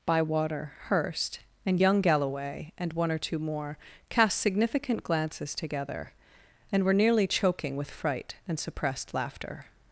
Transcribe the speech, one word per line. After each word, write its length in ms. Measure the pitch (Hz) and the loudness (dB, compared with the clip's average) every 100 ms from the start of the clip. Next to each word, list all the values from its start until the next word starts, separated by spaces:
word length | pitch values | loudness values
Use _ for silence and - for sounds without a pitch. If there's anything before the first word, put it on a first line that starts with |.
Bywater, 640 | - 165 160 156 156 151 147 - - | 2 2 2 0 0 -4 -8 -12 0
Hurst, 520 | 185 - - - - - _ | 0 0 -4 -6 -8 -18 _
and 160 | - 180 | -2 4
young 220 | 185 202 | 4 6
Galloway, 720 | 180 151 139 139 139 143 151 - | 4 4 2 -2 -6 -8 -10 -6
and 140 | 175 | -4
one 180 | 160 165 | -2 0
or 80 | 160 | 0
two 200 | - 160 | -2 -4
more, 380 | 156 151 147 151 - - _ | -2 -4 -6 -10 -16 -20 _
cast 320 | - 220 - | 2 2 2
significant 640 | 208 190 226 269 - 233 | 0 2 0 0 -2 -4
glances 520 | - 160 156 - 151 | 0 0 0 -6 -8
together, 580 | - 156 143 139 - - _ _ - _ _ - | -6 -6 -6 -6 -8 -10 _ _ -20 _ _ -2
and 120 | 196 | 2
were 100 | 190 | 4
nearly 340 | 196 220 226 190 | 6 6 4 2
choking 500 | - 185 175 139 | 4 2 2 -4
with 140 | 139 143 | -4 -6
fright 460 | - 160 127 - - - | -4 -2 -2 -8 -12 -6
and 120 | 160 | -4
suppressed 540 | - - 143 135 - | -4 -2 -4 -4 -6
laughter. 520 | 131 127 - - 139 - _ _ | -4 -4 -6 -10 -10 -14 _ _